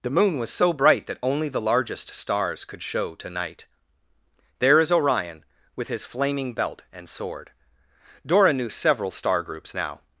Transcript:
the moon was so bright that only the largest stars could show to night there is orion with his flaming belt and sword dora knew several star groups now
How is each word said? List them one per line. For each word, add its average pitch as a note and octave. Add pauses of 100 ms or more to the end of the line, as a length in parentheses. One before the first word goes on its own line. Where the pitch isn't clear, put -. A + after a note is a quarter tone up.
the B2+
moon E3
was A#2
so F3+
bright C3+
that G2+
only D3
the B2+
largest A2
stars G2
could F2+
show F#2+
to F#2
night F2 (920)
there C#3
is D#3+
orion A2 (300)
with B2
his A#2
flaming C3+
belt G2+
and F2
sword E2+ (760)
dora F3
knew B2+
several A2
star F#2
groups D#2+
now D#2 (180)